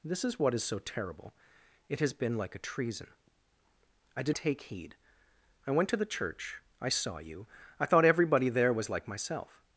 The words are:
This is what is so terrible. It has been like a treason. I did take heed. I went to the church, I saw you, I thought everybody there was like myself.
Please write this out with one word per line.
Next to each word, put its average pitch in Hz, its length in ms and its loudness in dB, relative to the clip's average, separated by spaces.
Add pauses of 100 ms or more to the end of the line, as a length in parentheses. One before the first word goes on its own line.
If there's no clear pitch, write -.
This 170 220 -2
is 240 140 -2
what 131 140 4
is 117 100 0
so 104 160 -4
terrible. - 540 -8 (540)
It 143 120 -4
has 139 140 2
been 117 240 0
like 101 180 -4
a 98 40 -10
treason. - 480 -6 (1080)
I 131 60 -6
did 147 120 0
take 143 300 -2
heed. 87 320 -12 (720)
I - 40 -6
went 165 200 2
to 233 60 2
the 208 100 -2
church, - 540 -8 (200)
I - 80 -4
saw 95 300 -2
you, 80 280 -12 (320)
I 143 80 0
thought 165 180 6
everybody 160 440 6
there 123 240 4
was 110 180 -2
like 90 180 -4
myself. - 540 -8 (160)